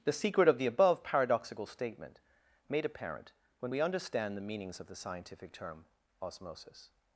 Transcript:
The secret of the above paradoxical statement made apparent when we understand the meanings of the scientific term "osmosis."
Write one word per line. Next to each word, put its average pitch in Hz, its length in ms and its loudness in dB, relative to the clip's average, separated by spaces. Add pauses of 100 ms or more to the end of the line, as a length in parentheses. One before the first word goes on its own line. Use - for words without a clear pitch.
The 147 80 2
secret 190 360 6
of 143 100 8
the 131 80 -2
above 170 380 4
paradoxical 120 640 0
statement 104 540 -8 (460)
made 147 180 0
apparent - 480 -6 (260)
when 123 120 -6
we 131 100 -2
understand 135 560 -2
the 98 60 -6
meanings 101 360 -6
of 87 100 -12
the 92 80 -12
scientific 90 560 -10
term 82 340 -12 (340)
"osmosis." - 720 -12 (240)